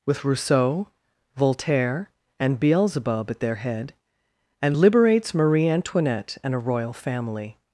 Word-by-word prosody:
with 145 0 -2
Rousseau, 140 +6 +1 0.5
Voltaire, 135 +4 0 0.3
and 135 -1 0
Beelzebub 150 - +1
at - - -8
their 115 -1 -2
head, 120 +2 -7 0.7
and 145 0 +1
liberates 220 +4 +5
Marie 155 0 +3
Antoinette 160 - -2
and 135 -1 -3
a - - -2
Royal 120 -1 -3
Family. 110 -5 -7
135 Hz, 125 wpm, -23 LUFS, 120-160 Hz, 0.7 s, liberates